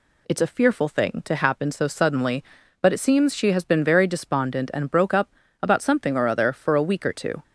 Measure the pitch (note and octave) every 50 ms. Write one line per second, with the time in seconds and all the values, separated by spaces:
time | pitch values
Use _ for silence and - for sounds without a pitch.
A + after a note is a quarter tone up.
0 | _ _ _ _ _ - E3 - E3 D#3+ _ - B3 B3 A3+ - D3+ D3+ _ -
1 | A2+ - - - - - D#3+ D3 D3+ C3+ C3+ _ C#3+ D3 - - D3+ C#3+ - -
2 | E3 D#3 C#3+ C3 B2+ B2+ B2 C#3 _ - - - _ _ _ _ - F#3 - -
3 | - C4+ C4+ C#4 C#4+ C#4 - - - G#3 F#3 F#3 E3+ _ E3+ D#3 D3+ D#3 D#3+ F3+
4 | F#3+ F3+ F3 E3 - _ D3 C#3 C3 B2+ B2+ C3+ C3 - - C#3+ D3 C3+ - E3+
5 | F#3+ F#3+ - G3 G3+ _ _ _ _ _ _ _ - G3 G3 - - - C#4+ D4
6 | - D3+ C3+ B2+ B2 A#2+ A2+ A2+ A2 A#2+ C3+ - - - D3+ D3 D3+ E3+ G3+ -
7 | - - - - - - - D#3+ - _